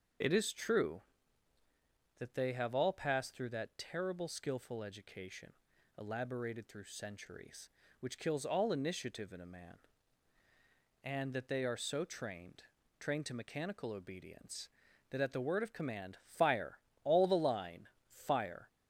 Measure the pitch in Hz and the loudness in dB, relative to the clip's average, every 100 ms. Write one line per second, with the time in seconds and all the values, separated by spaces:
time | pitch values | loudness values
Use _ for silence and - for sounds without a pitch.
0 | _ _ 123 196 208 - - 226 92 87 | _ _ 2 4 2 -6 2 4 4 -2
1 | _ _ _ _ _ _ _ _ _ _ | _ _ _ _ _ _ _ _ _ _
2 | _ _ 123 - 127 127 120 127 180 185 | _ _ -6 0 0 2 2 4 4 2
3 | 147 135 - - 123 113 107 - - 170 | 2 2 0 -6 -4 -2 -4 -8 -8 -4
4 | 185 180 170 - 147 131 - 117 104 104 | -2 -2 -6 -4 -2 -2 -4 -6 -6 -8
5 | - - 92 - - _ _ _ _ - | -14 -10 -10 -10 -16 _ _ _ _ -12
6 | 107 113 123 123 117 113 110 104 98 - | -4 -4 -2 -4 -4 -6 -10 -14 -12 -10
7 | 104 101 - - - - - _ - _ | -10 -10 -12 -14 -14 -16 -18 _ -20 _
8 | 127 - 165 147 135 165 226 156 143 180 | -8 -2 0 0 2 2 4 2 0 -2
9 | 127 - 101 90 90 90 87 90 _ _ | -6 -6 -8 -10 -12 -12 -16 -18 _ _
10 | _ _ _ _ _ _ _ _ _ _ | _ _ _ _ _ _ _ _ _ _
11 | 135 139 135 131 127 135 127 117 - 143 | -4 -2 -2 -4 -2 0 0 -2 -2 -2
12 | 175 - 113 90 87 - - _ _ _ | -2 -4 -6 -6 -12 -18 -20 _ _ _
13 | - 147 147 123 110 143 175 202 120 104 | -2 -2 -2 -6 -6 -4 -4 -4 -4 -4
14 | 92 92 87 85 - - - _ _ _ | -6 -12 -12 -18 -12 -12 -12 _ _ _
15 | _ 135 135 135 127 190 226 - 147 104 | _ 0 0 2 0 0 0 -2 -4 -2
16 | 95 - - - 160 120 80 - _ _ | -8 -12 -18 6 6 6 0 -10 _ _
17 | 139 170 185 185 151 110 87 85 101 _ | 6 8 10 8 6 2 -2 -10 -18 _
18 | _ - - 135 101 - - _ | _ -12 2 4 2 -6 -14 _